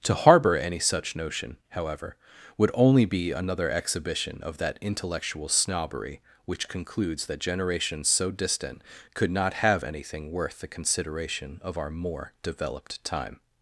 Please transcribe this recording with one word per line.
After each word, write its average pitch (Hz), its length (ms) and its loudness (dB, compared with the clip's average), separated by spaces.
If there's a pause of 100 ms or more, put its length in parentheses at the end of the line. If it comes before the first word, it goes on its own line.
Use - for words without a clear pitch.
To 110 120 2
harbor 151 400 8
any 85 240 -2
such - 360 -2
notion, 80 420 -6 (120)
however, 82 460 -6 (420)
would 107 160 6
only 131 320 10
be 90 260 0
another 85 380 -2
exhibition 78 720 -4
of 78 160 -8
that 80 240 -4
intellectual 87 680 -4
snobbery 76 720 -2 (240)
which - 240 -6
concludes 87 580 -4
that 73 120 -6
generations 87 680 -2
so 92 220 2
distant 90 500 -4 (320)
could 95 180 0
not 95 240 0
have 104 300 4
anything 76 480 -8
worth 87 280 -4
the - 80 -10
consideration 78 960 -4
of 87 160 -6
our 76 120 -4
more 80 520 -6
developed - 640 -6
time. 62 360 -6 (220)